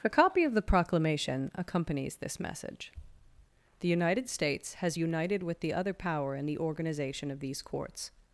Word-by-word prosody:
A 220 - +4
copy 355 - +7
of 290 -8 +2
the 215 - +4
proclamation 160 -8 +2
accompanies 175 -6 -2
this - - -7
message. - - -8 0.9
The - - -1
United 175 +8 +3
States 150 -9 0
has 175 -2 -1
united 165 +4 0
with 170 -1 -4
the 160 - -1
other 185 +3 0
power 150 -7 -2
in 140 +1 -4
the 150 0 -2
organization 150 -3 -2
of 135 0 -8
these 135 0 -5
courts. - - -7
165 Hz, 165 wpm, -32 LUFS, 150-180 Hz, 0.9 s, copy